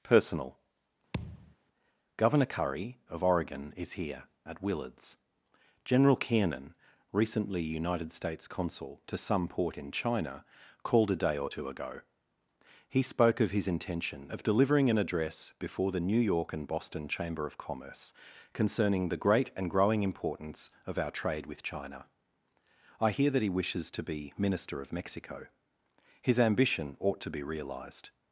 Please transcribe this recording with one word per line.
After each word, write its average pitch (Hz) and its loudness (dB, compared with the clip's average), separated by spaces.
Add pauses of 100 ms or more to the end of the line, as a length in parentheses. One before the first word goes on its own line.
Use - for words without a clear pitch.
Personal. 82 6 (1600)
Governor 135 6
Curry, 82 -4
of 85 -4
Oregon, 76 2
is 87 -6
here, 71 -8 (180)
at 85 -12
Willard's. 78 -6 (680)
General 135 6
Kiernan, 82 0 (380)
recently 101 2
United 82 -2
States - -6
Consul 73 -6
to - -4
some 92 2
port 85 -2
in 71 -8
China, 82 -4 (400)
called 110 4
a 95 4
day 80 0
or 69 -4
two 69 -6
ago. 67 -10 (880)
He 131 2
spoke 117 4
of 98 4
his 98 0
intention 82 -4
of 113 -10
delivering 131 4
an 110 4
address 82 -2
before 92 -2
the 90 -2
New 101 0
York 90 0
and 76 -8
Boston 76 -6
Chamber 80 -4
of 69 -10
Commerce 69 -10 (400)
concerning 101 2
the 82 0
great 107 4
and 92 -2
growing 101 4
importance 78 -4 (160)
of 90 -4
our 76 -2
trade 78 -4
with 76 -12
China. 69 -10 (960)
I 110 4
hear 139 4
that 131 2
he 107 2
wishes 90 -2
to - -6
be 76 -6
Minister 98 0
of 69 -8
Mexico. 71 -8 (760)
His 120 4
ambition 107 2
ought 98 0
to - -6
be 76 -6
realized. 69 -8 (220)